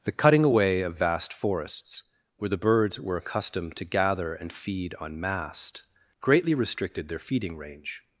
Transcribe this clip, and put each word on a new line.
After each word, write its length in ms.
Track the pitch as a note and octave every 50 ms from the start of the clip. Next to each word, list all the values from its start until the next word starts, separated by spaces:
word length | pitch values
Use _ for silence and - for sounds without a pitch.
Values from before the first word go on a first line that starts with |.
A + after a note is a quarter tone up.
| _
The 80 | -
cutting 320 | - - - D3+ D3+ D3+ D#3
away 380 | D3 A#2 A2 G2+ F#2+ F#2 F#2
of 160 | F#2 F2 E2
vast 340 | E2+ F2+ E2+ E2+ E2+ - -
forests 720 | - - - G#2 F#2+ E2 D2+ - - - - - - - _ _ _ _ _ _ _
where 120 | _ G#2 G2
the 80 | G2
birds 420 | F2 G#2+ A2 A2+ A2+ A2 G2+ - -
were 180 | - F#2+ F2+
accustomed 580 | E2+ - - - G#2+ - - - F#2+ E2+ E2 -
to 100 | - F2+
gather 480 | E2 - G2 F#2+ G2 G2 F#2 F2 D#2+ D#2+
and 180 | E2 E2+ E2+
feed 440 | - - - G#2 F#2+ F#2 F2+ E2+ - -
on 200 | D#2 D#2 D#2 D#2+
mast 640 | F2 F#2+ F#2+ F#2 D#2 D2+ - - - - - - - _ _ _ _ _ _ _
greatly 340 | - C3 C#3 E3+ F3 E3 D#3
restricted 520 | C3+ A#2 - - - G2 F2+ _ F#2+ D#2
their 120 | D2+ E2+ D#2+
feeding 360 | - - C3+ B2 G#2 F2 E2
range. 460 | D#2 D2 D2 D2 D2 D2 - - - _ _ _ _